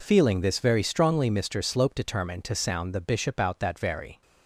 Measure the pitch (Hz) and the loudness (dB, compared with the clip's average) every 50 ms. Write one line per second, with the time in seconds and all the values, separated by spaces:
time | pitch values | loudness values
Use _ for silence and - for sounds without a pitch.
0 | - - 208 196 160 117 98 92 85 98 - - - 123 117 110 98 - - - | 2 6 6 6 6 6 4 2 0 0 0 2 2 2 2 2 0 -2 2 2
1 | 165 160 160 156 135 120 104 101 92 - - 101 95 - - 123 127 139 _ - | 2 4 4 2 2 2 0 0 -2 -4 -6 -4 -4 -2 0 0 0 0 _ -4
2 | - - - 104 90 87 90 90 - - 107 - - 120 95 85 87 92 92 98 | -6 -4 -4 -4 -4 -4 -6 -10 -6 -6 -4 -4 -2 -2 -2 -2 -4 -4 -4 -6
3 | 87 - 123 - - 143 - - 101 92 92 _ - 90 85 - - 92 78 76 | -2 -2 -2 -2 -2 -4 -2 0 -2 -2 -2 _ -4 -4 -4 -2 -4 -4 -4 -6
4 | 73 - - _ _ _ _ _ _ | -10 -14 -18 _ _ _ _ _ _